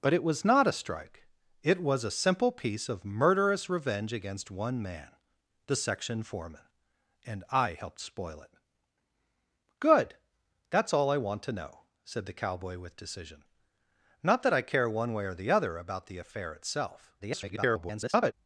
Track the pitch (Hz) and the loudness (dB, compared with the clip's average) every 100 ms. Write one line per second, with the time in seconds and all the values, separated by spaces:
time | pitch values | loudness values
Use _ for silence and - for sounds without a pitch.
0 | 139 165 165 151 196 269 214 - - 80 | 2 2 2 0 4 6 4 0 -6 -8
1 | - - - _ _ _ 151 180 156 135 | -8 -20 -20 _ _ _ 2 2 2 0
2 | 113 - 185 185 247 247 113 104 - 98 | 0 0 2 4 2 0 -4 -4 -4 -6
3 | 101 104 156 190 202 196 - 180 139 104 | -4 2 4 6 2 0 -2 -2 0 -2
4 | 110 117 98 98 - 95 113 127 98 82 | -2 -4 -6 -8 -10 -4 -2 -2 -4 -8
5 | - _ _ _ _ _ - 139 - 98 | -14 _ _ _ _ _ -2 0 0 -2
6 | - 113 110 98 82 78 _ _ _ _ | -4 -6 -4 -8 -10 -14 _ _ _ _
7 | _ _ - 101 90 131 113 82 98 - | _ _ -12 -12 0 2 2 -2 -12 -12
8 | - - 87 76 - _ _ _ _ _ | -12 -8 -8 -10 -18 _ _ _ _ _
9 | _ _ _ _ _ _ _ _ 311 302 | _ _ _ _ _ _ _ _ 6 6
10 | 120 - _ _ _ _ _ 185 - 151 | 6 -8 _ _ _ _ _ 0 2 2
11 | 139 143 104 101 - 104 73 - _ _ | 4 2 0 -4 -4 -6 -8 -16 _ _
12 | - - 98 - 101 90 92 90 90 - | -10 -8 -8 -6 -4 -4 -6 -10 -12 -14
13 | 92 - 78 73 _ _ _ _ _ _ | -14 -12 -14 -16 _ _ _ _ _ _
14 | _ _ 170 240 254 151 - 139 120 110 | _ _ 2 4 4 2 2 2 2 2
15 | 120 110 98 90 101 208 117 85 87 92 | 0 -2 -4 -4 2 2 2 -4 -6 -8
16 | - 90 - 113 85 78 - 147 123 - | -8 -12 -10 -8 -8 -8 -6 -4 -4 -8
17 | _ _ 101 - 98 101 127 110 87 107 | _ _ -8 -6 -6 0 2 2 -2 -6
18 | 123 220 135 - | 0 2 2 -2